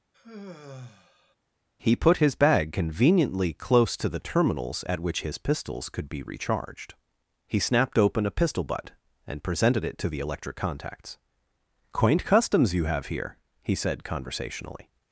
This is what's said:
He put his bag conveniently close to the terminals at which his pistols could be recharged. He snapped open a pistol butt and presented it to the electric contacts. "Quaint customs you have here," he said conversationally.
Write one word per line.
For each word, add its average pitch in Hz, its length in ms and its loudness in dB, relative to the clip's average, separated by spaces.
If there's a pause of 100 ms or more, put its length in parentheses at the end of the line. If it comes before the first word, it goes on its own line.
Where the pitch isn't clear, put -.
(1800)
He 120 140 4
put - 220 4
his 147 160 4
bag 104 380 2
conveniently 95 800 2
close 120 420 2
to - 120 -2
the 80 100 -4
terminals 78 680 -2
at 87 120 -2
which 85 240 -4
his 76 160 -6
pistols 65 500 -4
could 73 220 -8
be 71 160 -6
recharged. - 680 -6 (520)
He 107 140 0
snapped 123 400 2
open 104 260 4
a 101 60 0
pistol 120 320 0
butt - 300 -6 (340)
and 73 160 -8
presented 107 400 2
it 78 140 -6
to 92 100 -4
the 73 100 -4
electric 73 380 -6
contacts. - 640 -8 (720)
"Quaint 151 320 4
customs 139 500 4
you 85 120 0
have 76 200 -2
here," 57 320 -8 (240)
he 98 140 0
said 80 260 -4
conversationally. - 880 -10 (220)